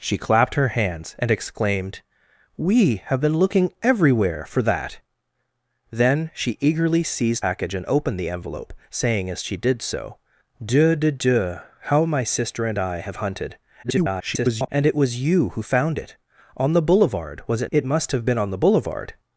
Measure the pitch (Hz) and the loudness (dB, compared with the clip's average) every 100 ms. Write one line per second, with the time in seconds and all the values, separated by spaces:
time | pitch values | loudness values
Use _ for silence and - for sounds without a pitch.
0 | - 101 - 110 123 - 131 117 101 82 | -4 -6 2 2 4 2 0 0 -2 -2
1 | 82 - 117 110 - - 107 95 95 - | -12 -6 -2 -2 -4 -2 0 0 -4 -12
2 | _ _ _ _ _ - 165 240 180 107 | _ _ _ _ _ -4 2 4 4 2
3 | - 131 151 160 190 190 180 _ 233 233 | -2 0 0 2 2 2 0 _ 0 4
4 | 156 113 95 78 - 131 113 82 65 - | 4 4 2 -2 -4 0 0 0 -4 -14
5 | _ _ _ _ _ _ _ _ _ 113 | _ _ _ _ _ _ _ _ _ 2
6 | 123 147 160 - 127 - 143 160 165 165 | 2 2 -4 -4 -6 0 0 2 2 2
7 | 165 - 117 117 95 92 87 92 - 139 | 0 0 0 0 -2 -2 -4 -4 0 0
8 | 147 92 85 90 78 76 - - _ - | 0 -4 -4 -6 -8 -10 -10 -16 _ -4
9 | 123 107 92 90 - 90 123 123 - 71 | 0 0 -2 -6 -6 -2 0 -2 -4 -6
10 | 53 - _ _ _ _ 107 131 160 160 | -10 -16 _ _ _ _ 0 4 4 4
11 | 151 135 127 123 92 85 - _ - 147 | 0 2 2 2 0 -6 -14 _ 0 2
12 | 165 147 117 - 117 - 113 104 92 87 | 2 0 -2 -4 -4 -4 -2 -2 -2 -4
13 | 98 92 101 92 71 - _ _ - - | -6 -6 -6 -4 -8 -10 _ _ -2 0
14 | 165 95 - 135 123 113 127 143 147 147 | 0 -2 -4 0 0 0 -2 0 0 2
15 | 139 120 139 180 113 - 107 127 151 151 | 0 0 0 2 2 -4 -2 0 0 -4
16 | - - _ _ _ - 135 170 156 196 | -8 -18 _ _ _ -4 0 2 4 4
17 | 170 92 78 76 - 113 123 151 127 156 | 4 0 -6 -12 -4 -4 0 0 0 -2
18 | - 127 113 120 101 95 165 220 - 52 | -2 -2 0 0 -2 2 4 4 0 -8
19 | - - _ | -10 -16 _